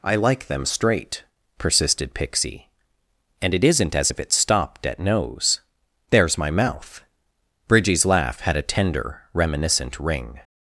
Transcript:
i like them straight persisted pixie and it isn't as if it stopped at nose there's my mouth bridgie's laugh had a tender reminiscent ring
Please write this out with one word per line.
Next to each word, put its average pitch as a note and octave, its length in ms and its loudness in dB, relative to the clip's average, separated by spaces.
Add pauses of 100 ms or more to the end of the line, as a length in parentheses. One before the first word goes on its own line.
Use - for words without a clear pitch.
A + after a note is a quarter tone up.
i G2 120 0
like A#2 320 0
them C#2 180 -4
straight - 600 -2 (340)
persisted - 560 0
pixie - 560 -6 (680)
and F#2 140 0
it F#2 100 2
isn't B2 320 4
as C#2+ 160 2
if - 120 -4
it - 100 -8
stopped - 560 0
at - 140 -4
nose F#2 600 -2 (500)
there's F#2 280 4
my D2+ 120 -2
mouth - 500 -4 (680)
bridgie's G2+ 360 4
laugh F2 340 2
had E2 160 -2
a D2 80 -2
tender D#2+ 600 -2 (100)
reminiscent D#2 680 -2
ring C2+ 400 -6 (240)